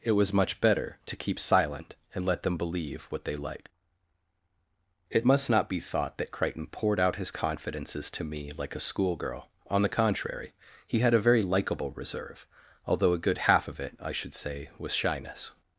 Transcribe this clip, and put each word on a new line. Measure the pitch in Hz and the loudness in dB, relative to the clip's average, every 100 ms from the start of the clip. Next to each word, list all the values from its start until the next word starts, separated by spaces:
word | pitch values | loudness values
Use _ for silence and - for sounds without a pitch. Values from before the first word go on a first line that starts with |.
It | 117 | 4
was | 104 98 | 4 4
much | 98 92 - | 4 2 2
better | 113 104 - - | 2 2 -2 -8
to | - | -12
keep | - - 90 | -6 -4 0
silent | - 92 78 71 - - _ | 4 4 4 -4 -12 -20 _
and | 95 | -4
let | 92 85 | -2 0
them | 92 85 | -2 -2
believe | 85 87 76 - - | -2 -4 -4 -8 -8
what | - | -8
they | - | -6
liked. | 73 71 - - _ _ _ _ _ _ _ _ _ _ _ _ _ _ | -6 -6 -10 -16 _ _ _ _ _ _ _ _ _ _ _ _ _ _
It | 113 120 | 2 4
must | 135 - | 4 4
not | 110 - | 2 2
be | 90 | -6
thought | - 78 71 - | -2 -2 -2 -4
that | 80 | -8
Crichton | - 80 - 78 | -2 -4 -2 -10
poured | - 107 98 | -2 0 2
out | 92 87 | 2 0
his | 90 | -4
confidences | - 80 78 - 76 71 73 - | -2 -2 -2 -6 -6 -6 -4 -4
to | - | -4
me | 78 76 73 76 | -4 -6 -8 -8
like | 73 - | -6 -2
a | - | -2
schoolgirl. | - 95 80 69 64 - _ - | 2 0 0 -4 -6 -14 _ -2
On | 101 | 2
the | 101 | 2
contrary, | - 110 98 - - - _ - - _ | 2 2 0 -4 -8 -12 _ -20 -20 _
he | 113 | 2
had | 120 | 4
a | 117 | 4
very | 110 120 | 6 4
likable | 95 92 - 73 71 | 4 0 0 -4 -4
reserve, | 69 - - - - - - - _ - | -4 -6 -6 -8 -16 -20 -20 -20 _ -2
although | 90 92 | 2 4
a | 87 | 2
good | 95 90 | 0 2
half | - 90 - | 4 4 2
of | 73 | -8
it, | 69 - | -10 -8
I | 78 | -8
should | 76 76 | -6 -6
say, | - 73 71 - - | -6 -6 -6 -10 -8
was | 78 | -4
shyness. | - 92 82 - - - - _ | 0 0 -2 -6 -6 -6 -8 _